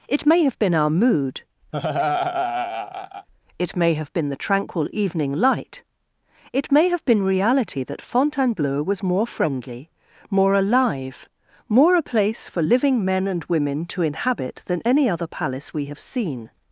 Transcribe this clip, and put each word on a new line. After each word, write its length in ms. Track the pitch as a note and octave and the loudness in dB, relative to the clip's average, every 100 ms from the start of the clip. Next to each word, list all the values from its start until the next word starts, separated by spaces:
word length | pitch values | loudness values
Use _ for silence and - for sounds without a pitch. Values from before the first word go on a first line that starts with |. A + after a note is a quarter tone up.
| - | -2
It 180 | C#4+ | 0
may 180 | D4 F4 | 4 4
have 160 | D4 - | 4 2
been 160 | G3 | 2
our 140 | E3 D3+ | 4 4
mood, 520 | D#3+ B3 E3+ C3+ - _ _ _ D3+ D#3 C#3+ D3 C#3+ C3 C3 B2 A#2+ A2+ A2+ G#2 - G#2+ G2+ - _ _ - | 4 4 4 0 -4 _ _ _ -6 -2 0 0 0 -2 -2 -2 -2 -4 -6 -8 -12 -12 -16 -18 _ _ -8
it 160 | F3 | -6
may 180 | F3+ E3+ | 0 0
have 200 | D#3 D3+ | 0 -4
been 160 | - D3 | -4 -4
the 140 | C#3 | -4
tranquil 440 | - G3 G3 F3 D3+ | -2 -2 -2 -4 -4
evening 420 | G#3 G3+ D#3+ C#3 | -2 -2 0 -2
light, 500 | C#3+ B3+ F3 - - _ _ _ _ _ _ - | 2 0 0 -6 -18 _ _ _ _ _ _ -6
it 200 | C4+ - | -6 2
may 180 | C#4 F4+ | 2 2
have 160 | F4 | 0
been 160 | - G#3+ | 0 2
reality 640 | F#3+ F#3+ G3+ C4+ A3+ C#3 | 2 0 2 0 -2 -6
that 180 | C3 - | -6 -8
Fontainebleau 800 | - A#3+ D4 C#4 C4 G#3 C#3 C#3 | -2 0 0 0 0 0 0 0
was 220 | D#3 G3 | -2 -2
more 240 | F#3 F3+ A3+ | 0 0 -2
friendly, 640 | - E3+ C3 B2+ A#2+ C#3+ _ _ _ - | -2 -2 -2 -6 -12 -14 _ _ _ -2
more 240 | F#3+ F#3+ | 2 2
alive, 760 | G3 G3 B3 B3 C#3 C3 - - _ _ _ _ | 2 2 2 2 -2 -6 -10 -20 _ _ _ _
more 280 | A3+ D#4+ | 4 6
a 80 | F4+ | 4
place 440 | - A#3 G3+ A3 - | 2 0 0 -2 -6
for 160 | F#3 | -2
living 440 | D#3+ B3 C#4 B3+ | 2 2 4 2
men 220 | F#3+ F#3 F#3+ | 2 0 0
and 180 | F3+ - | -2 0
women 400 | E3 D3 C#3+ E3+ | 0 0 -2 -4
to 160 | - | -2
inhabit 600 | D#3+ C#3+ B3+ - B2+ - - | -2 0 -4 -2 -4 -8 -4
than 160 | F3+ | -2
any 240 | A#3 C#4 C4 | 2 2 2
other 200 | E3+ E3 | 0 -4
palace 460 | - D3+ C3 - | -4 -4 -4 -6
we 120 | D3+ | -6
have 140 | C#3 C#3+ | -6 -8
seen. 500 | - B3+ G3 B2+ A2+ _ _ | -6 -4 -2 -4 -10 _ _